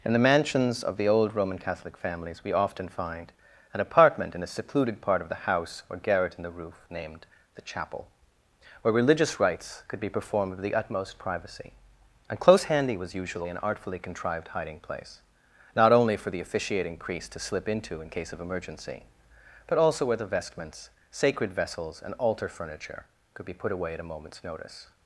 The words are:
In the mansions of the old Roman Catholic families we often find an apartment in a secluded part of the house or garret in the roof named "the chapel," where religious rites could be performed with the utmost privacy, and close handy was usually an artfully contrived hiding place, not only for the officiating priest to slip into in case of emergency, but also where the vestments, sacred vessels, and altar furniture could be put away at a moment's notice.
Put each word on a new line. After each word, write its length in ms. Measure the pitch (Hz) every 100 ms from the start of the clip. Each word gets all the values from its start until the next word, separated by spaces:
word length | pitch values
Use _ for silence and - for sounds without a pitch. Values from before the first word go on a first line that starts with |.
In 100 | 110
the 60 | 117
mansions 640 | 127 143 147 135 123 113
of 160 | - 95
the 100 | 104
old 280 | 110 107
Roman 240 | 107 95 92
Catholic 360 | 92 90 87
families 480 | - 92 85 85 85
we 100 | 101
often 340 | 90 101 - 92
find 420 | - 87 82 85 _ _ - _
an 100 | 101
apartment 520 | 101 - 156 - 87
in 80 | 87
a 60 | 87
secluded 520 | - - 143 123 104
part 220 | - 92
of 80 | 82
the 160 | 87
house 380 | - 90 85 - -
or 60 | 90
garret 380 | 107 95 90 -
in 60 |
the 60 | 87
roof 380 | 85 82 - _
named 380 | 85 78 80 - _ _
"the 80 | -
chapel," 480 | - - 78 - - _ _ _ _ _ - -
where 140 | 120
religious 440 | 113 123 156 156 -
rites 440 | 98 85 - - -
could 120 | 98
be 100 | 101
performed 440 | 107 - 104 95
with 80 | 95
the 120 | 101
utmost 460 | 110 - 98 98 -
privacy, 540 | - 90 - - - - _ _ _ _ _
and 80 | 110
close 240 | - 190
handy 340 | - 147 135 98
was 160 | 90
usually 380 | 95 90 90 87
an 80 | 87
artfully 400 | 104 101 - 92
contrived 480 | 92 85 92 82 -
hiding 320 | 92 78 78
place, 420 | - 73 - - _ _ _ _ -
not 180 | - 113
only 240 | 120 117 101
for 140 | -
the 100 | 90
officiating 560 | 78 107 - 101 85 82
priest 340 | - 87 -
to 60 | 80
slip 300 | - 98 104
into 320 | 110 - 80
in 80 | 80
case 240 | 87 85
of 80 | 80
emergency, 680 | 87 92 87 78 - 64 - _ _ - - - -
but 100 | 170
also 260 | 160 147
where 140 | 131 113
the 80 |
vestments, 640 | 101 95 - - 80 - - _ _
sacred 420 | - 143 135 107
vessels, 480 | 92 87 - 80 -
and 140 | -
altar 340 | - 120 107 98
furniture 560 | - 82 76 - - - _ _
could 100 | -
be 160 | 95 90
put 100 | 110
away 220 | 92 82
at 60 | 80
a 140 | 85
moment's 300 | 78 78 -
notice. 460 | 90 80 - - - _